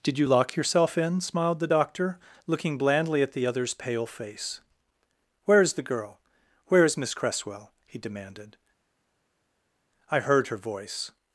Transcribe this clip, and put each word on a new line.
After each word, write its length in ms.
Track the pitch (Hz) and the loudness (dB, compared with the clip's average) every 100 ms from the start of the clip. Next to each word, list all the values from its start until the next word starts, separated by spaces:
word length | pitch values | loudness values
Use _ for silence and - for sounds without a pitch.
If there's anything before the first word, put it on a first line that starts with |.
"Did 140 | - 135 | -2 0
you 80 | |
lock 300 | 139 127 127 | 4 4 4
yourself 420 | - 135 175 160 - | -2 0 2 2 0
in?" 240 | 165 180 | -2 -2
smiled 380 | - 170 170 165 | -4 -2 -2 -2
the 80 | |
doctor, 540 | 160 156 147 - 185 180 - - - | 0 2 2 -2 -6 -6 -18 -18 -6
looking 300 | 160 165 139 | -4 -2 0
blandly 460 | 139 147 160 151 | 2 2 2 0
at 100 | 139 | 0
the 140 | 139 123 | 0 -2
other's 260 | 123 123 | -2 -6
pale 340 | - 123 117 113 | -6 -6 -4 -4
face. 540 | - 107 104 - - _ _ _ _ _ _ _ _ | -8 -14 -12 -12 -14 _ _ _ _ _ _ _ _
"Where 160 | - 208 | 4 6
is 120 | 175 | 6
the 100 | - | 0
girl, 360 | 127 120 104 - _ _ _ _ _ | -4 -6 -6 -16 _ _ _ _ _
where 180 | 185 | 4
is 120 | 160 156 | 6 2
Miss 180 | 127 | -6
Cresswell?" 560 | - 123 - - 101 107 _ | -4 -4 -4 -10 -14 -18 _
he 140 | _ 117 | _ -12
demanded. 580 | 110 101 98 98 104 _ _ _ _ _ _ _ _ _ _ _ _ _ _ _ _ | -10 -12 -14 -16 -20 _ _ _ _ _ _ _ _ _ _ _ _ _ _ _ _
"I 100 | 151 | -2
heard 280 | 139 139 120 | 4 2 2
her 80 | 107 | -8
voice." 560 | 110 101 104 - - _ _ | -8 -10 -10 -12 -12 _ _